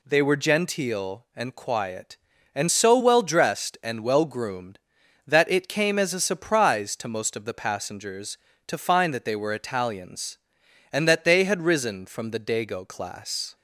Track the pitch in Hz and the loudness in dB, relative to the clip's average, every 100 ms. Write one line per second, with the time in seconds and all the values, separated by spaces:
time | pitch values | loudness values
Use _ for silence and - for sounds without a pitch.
0 | _ 143 143 143 151 151 175 - 127 104 | _ 2 4 2 4 2 2 -4 -4 -2
1 | 95 104 _ - 120 - - 113 95 92 | -4 -10 _ -10 -10 -10 -4 -2 -2 -8
2 | - - _ _ _ 139 170 - 226 254 | -16 -20 _ _ _ -4 0 4 6 6
3 | 240 240 175 165 123 101 - - 113 113 | 6 4 4 4 4 2 -8 -10 -10 -6
4 | 110 139 160 123 110 92 92 98 _ _ | 2 2 2 -4 -6 -8 -14 -20 _ _
5 | _ _ - 151 170 185 - 208 208 202 | _ _ 2 4 4 0 -2 -2 0 0
6 | 190 180 - 185 - 220 190 110 104 - | -2 -2 -4 -4 0 2 4 2 -4 -8
7 | 123 110 110 117 107 - 113 101 - 104 | -8 -6 -6 -6 -10 -6 -4 -4 -6 -10
8 | 101 95 104 - _ _ - 160 - 180 | -12 -12 -12 -14 _ _ -12 -6 2 2
9 | 175 123 113 107 104 107 - 131 120 98 | 2 -2 -4 -4 -4 -6 -4 -4 -4 -6
10 | 90 - - - _ _ _ _ _ 139 | -12 -12 -12 -12 _ _ _ _ _ 0
11 | 160 165 170 180 190 196 160 160 120 98 | 2 4 6 4 4 0 2 2 0 -8
12 | 95 - 113 110 107 113 110 95 95 - | -12 -10 -8 -6 -2 -4 -2 -8 -10 -10
13 | 90 - 104 - - _ | -10 -10 -10 -8 -8 _